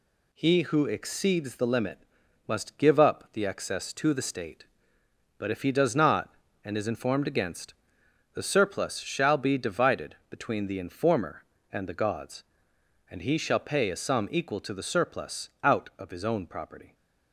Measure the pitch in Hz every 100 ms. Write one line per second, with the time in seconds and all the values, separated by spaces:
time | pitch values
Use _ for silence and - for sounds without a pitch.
0 | _ _ _ _ 156 180 143 151 135 104
1 | - - 196 175 135 - 120 123 95 -
2 | _ _ _ _ - 107 - - 143 147
3 | 143 - - 110 98 - - 92 - -
4 | 156 131 - - 80 - - _ _ _
5 | _ _ _ _ 104 107 135 131 135 127
6 | 156 98 - _ _ _ 104 107 104 113
7 | 127 135 143 131 90 82 - _ _ _
8 | _ _ _ - - 190 196 107 87 -
9 | - - 139 147 135 139 123 95 131 110
10 | 73 - _ - - 107 98 95 87 -
11 | 160 156 80 - _ _ _ 104 92 85
12 | 107 82 67 - _ _ _ _ _ _
13 | _ 92 95 156 - 117 - 147 104 85
14 | - 127 101 170 - 101 - 95 - 175
15 | 151 - 73 - - _ 139 107 - -
16 | 95 90 104 113 87 90 76 - - _
17 | _ _ _